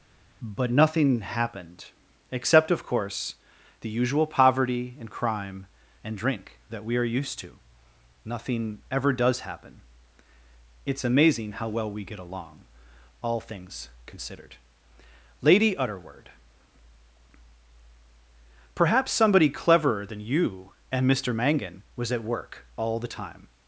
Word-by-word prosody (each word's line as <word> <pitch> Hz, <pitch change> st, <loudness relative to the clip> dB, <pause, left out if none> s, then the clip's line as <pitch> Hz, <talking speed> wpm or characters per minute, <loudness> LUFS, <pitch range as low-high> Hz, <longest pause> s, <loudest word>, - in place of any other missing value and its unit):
But 120 Hz, +2 st, -3 dB
nothing 150 Hz, -3 st, +5 dB
happened, 100 Hz, -6 st, -5 dB, 0.5 s
except, 160 Hz, +7 st, +5 dB
of 170 Hz, -, 0 dB
course, 100 Hz, -5 st, -3 dB, 0.5 s
the 110 Hz, -, -6 dB
usual 125 Hz, +7 st, +1 dB
poverty 130 Hz, -3 st, +3 dB
and 115 Hz, -, -11 dB
crime 100 Hz, -5 st, -5 dB, 0.3 s
and 110 Hz, 0 st, -7 dB
drink 130 Hz, +6 st, -4 dB
that 110 Hz, -1 st, -10 dB
we 120 Hz, +2 st, -2 dB
are 120 Hz, -, +2 dB
used 125 Hz, +4 st, -2 dB
to. -, -, -11 dB, 0.7 s
Nothing 115 Hz, -2 st, -5 dB
ever 135 Hz, +1 st, +2 dB
does 125 Hz, 0 st, +1 dB
happen. -, -, -12 dB, 1.0 s
It's 135 Hz, -1 st, -3 dB
amazing 125 Hz, -4 st, +4 dB
how 115 Hz, +2 st, -6 dB
well 110 Hz, -1 st, -3 dB
we 105 Hz, 0 st, -8 dB
get 105 Hz, 0 st, -11 dB
along, 90 Hz, -4 st, -12 dB, 0.6 s
all 115 Hz, -1 st, -2 dB
things 90 Hz, -, -12 dB, 0.2 s
considered. -, -, -12 dB, 0.9 s
LADY 210 Hz, +1 st, +6 dB
UTTERWORD. 105 Hz, -, -6 dB, 2.5 s
Perhaps 260 Hz, +3 st, +3 dB
somebody 195 Hz, -8 st, +6 dB
cleverer 145 Hz, -9 st, +3 dB
than 105 Hz, 0 st, -10 dB
you 105 Hz, -, -2 dB, 0.2 s
and 130 Hz, 0 st, 0 dB
Mister 130 Hz, -1 st, +2 dB
Mangan 115 Hz, -, -1 dB
was 120 Hz, 0 st, -3 dB
at 115 Hz, -2 st, -2 dB
work 115 Hz, -, -6 dB
all 115 Hz, 0 st, -2 dB
the 120 Hz, -, -6 dB
time. -, -, -11 dB
120 Hz, 120 wpm, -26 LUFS, 105-135 Hz, 2.5 s, LADY